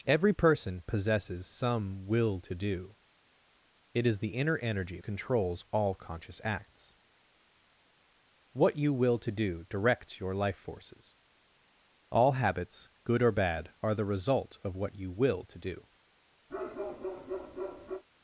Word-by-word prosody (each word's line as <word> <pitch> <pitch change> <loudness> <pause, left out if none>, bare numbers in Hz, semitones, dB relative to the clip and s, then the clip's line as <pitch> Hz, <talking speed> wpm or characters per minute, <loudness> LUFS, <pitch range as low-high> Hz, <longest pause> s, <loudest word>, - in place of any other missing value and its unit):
Every 205 +6 +6
person 145 - +4
possesses 100 -4 0
some 95 -1 -2
"Will 110 -3 +3
To 95 - -8
Do." 95 +1 -4 1.0
It 120 0 +3
is 115 -3 +4
the 105 +1 -4
inner 150 +6 +2
energy 95 -7 -3
controls 100 -3 -1
all 105 -2 +2
conscious 85 -3 -12
acts. - - -6 1.6
What - - +5
you 145 0 +3
will 125 -2 +4
to - - -4
do 95 -6 -2
directs 115 +2 +1
your 95 0 -3
life 100 -2 0
forces. - - -15 1.0
All 130 +4 +7
habits, 120 -9 -1 0.2
good 120 +1 +3
or 120 -1 +7
bad, 90 -5 0
are 110 0 +2
the 110 -1 0
result 100 +6 0
of 95 -2 -5
what 100 +1 -4
you 95 -2 -8
will 125 +9 +2
to - - -19
do. - - -9
105 Hz, 130 wpm, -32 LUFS, 95-120 Hz, 1.6 s, All